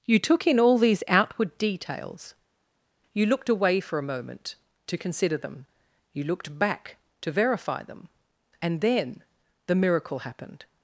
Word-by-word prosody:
You 225 -2 +6
took 325 +9 +2
in 285 -8 +6
all 245 +1 +7
these 225 -4 +4
outward 190 0 +3
details; 210 -4 -5 0.8
you 215 0 +2
looked 265 +1 0
away 195 -4 +3
for 160 -4 -5
a 140 -1 -6
moment, 125 - -8 0.3
to 175 - -4
consider 175 -2 -1
them; 135 -1 -13 0.5
you 145 - -5
looked 155 -2 -6
back 205 +4 -2 0.3
to 165 - -4
verify 220 +6 0
them; - - -18 0.6
and 170 -1 -2
then 235 +3 0 0.4
the 180 - +2
miracle 170 -7 +1
happened. - - -14
185 Hz, 150 wpm, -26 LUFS, 160-220 Hz, 0.8 s, all